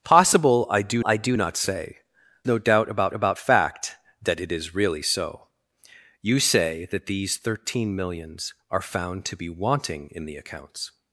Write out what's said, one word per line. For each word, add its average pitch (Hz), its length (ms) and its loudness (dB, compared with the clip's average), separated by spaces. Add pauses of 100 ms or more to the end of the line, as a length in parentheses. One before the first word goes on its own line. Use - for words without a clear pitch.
"Possible 151 640 6
I 104 140 2
do 117 220 -2
I 110 140 2
do 123 180 0
not 92 200 -2
say; 82 420 -6 (480)
no 120 120 2
doubt 110 300 4
about 101 260 -2
about 104 260 0
fact - 600 2 (240)
that 85 180 -2
it 85 120 -6
is 82 220 -6
really 90 280 0
so." - 480 -6 (720)
"You 120 180 2
say 82 520 0
that - 160 -6
these 98 280 -4
thirteen 110 600 -4
millions 85 580 -8 (180)
are 90 100 0
found 90 440 -6
to 101 100 -8
be 85 140 -8
wanting 85 640 -4
in 82 140 -10
the 76 120 -12
accounts?" - 560 -16 (180)